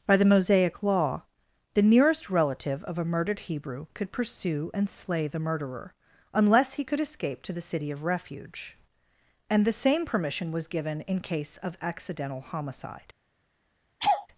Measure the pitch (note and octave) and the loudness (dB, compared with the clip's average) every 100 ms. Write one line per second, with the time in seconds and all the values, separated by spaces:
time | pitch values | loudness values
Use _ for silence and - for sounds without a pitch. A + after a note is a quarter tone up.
0 | - G3 G3+ G3 F#3 G3 F3+ - G3+ F#3+ | 4 6 8 6 6 4 4 0 0 0
1 | D3 D3+ _ _ _ _ _ G#3 G#3 A#3 | 0 -2 _ _ _ _ _ 2 6 8
2 | D4 D#4 - F#3 D3 C3 D3 C#3 - E3+ | 6 2 0 2 2 0 -4 -4 -4 -4
3 | E3 E3+ E3+ G3+ - D3+ D3 B2+ D#3 - | -2 0 -2 -4 -6 -6 -6 -10 -10 -8
4 | G3 - A#3 - F3+ D3+ E3 G3 G3+ - | -6 -4 -6 -4 -4 -2 -4 -2 -2 -4
5 | - E3 D3+ D#3+ D#3+ D#3+ C#3 B2+ - _ | -4 -2 -2 -4 -4 -4 -4 -8 -12 _
6 | _ _ _ G#3+ G#3 A3+ C#4 - C4+ C#4+ | _ _ _ 2 6 6 4 -6 -4 -2
7 | D4+ - D3 B2+ - E3+ - D#3+ D3 C#3+ | -4 -4 -6 -6 -8 -8 -6 -6 -4 -4
8 | D#3 F3+ - B2 - - - _ _ _ | -2 -4 -6 -14 -14 -14 -16 _ _ _
9 | _ _ _ _ _ G#3+ G#3 G#3+ C4 D#4 | _ _ _ _ _ 2 2 2 2 2
10 | E4 F#3+ D#3 - E3 E3 D#3 E3 D3+ D3+ | 0 -2 -2 -4 -4 -6 -4 -4 -4 -6
11 | - F#3 - D#3+ D3 - F#3 E3+ E3+ E3+ | -4 -6 -2 -6 -6 -8 -8 -6 -8 -6
12 | - D#3 C#3 C3+ - E3 D3 - - - | -10 -6 -6 -8 -8 -8 -8 -10 -12 -14
13 | - _ _ _ _ _ _ _ _ _ | -18 _ _ _ _ _ _ _ _ _
14 | G5+ G5+ - | 2 2 -2